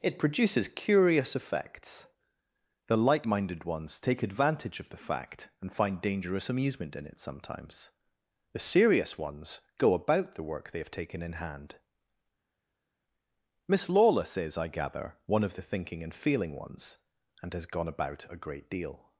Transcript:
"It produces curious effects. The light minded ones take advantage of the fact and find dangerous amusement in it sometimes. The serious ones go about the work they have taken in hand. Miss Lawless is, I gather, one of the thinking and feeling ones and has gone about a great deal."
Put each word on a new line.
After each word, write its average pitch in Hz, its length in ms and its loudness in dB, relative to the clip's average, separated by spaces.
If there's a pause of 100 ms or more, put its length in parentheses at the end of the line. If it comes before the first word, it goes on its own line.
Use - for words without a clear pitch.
"It - 160 0
produces 151 500 4
curious 175 680 4
effects. - 720 -4 (800)
The 113 100 4
light 135 300 4
minded 98 400 0
ones 80 340 -4
take 123 240 0
advantage 123 560 0
of - 100 -12
the - 140 -16
fact - 460 -6 (120)
and 92 120 -8
find 101 280 0
dangerous 98 480 -2
amusement 127 460 -4
in 73 100 -8
it - 140 -16
sometimes. - 720 -8 (600)
The 117 60 -6
serious 190 580 4
ones 73 440 -6 (160)
go 113 160 6
about 156 420 2
the - 80 -8
work 78 280 -6
they 85 80 -6
have 78 120 -8
taken 85 300 -6
in 82 120 -6
hand. 76 440 -8 (1900)
Miss 190 200 2
Lawless 180 480 6
is, 82 220 -2
I 82 100 0
gather, 71 580 -6
one 107 160 4
of 98 140 -2
the 92 60 -8
thinking 87 400 -6
and 80 120 -10
feeling 98 420 0
ones - 420 -4 (440)
and 87 120 -8
has 82 120 -6
gone 85 220 -2
about 73 400 -6
a 87 80 -12
great 71 320 -10
deal." 80 520 -8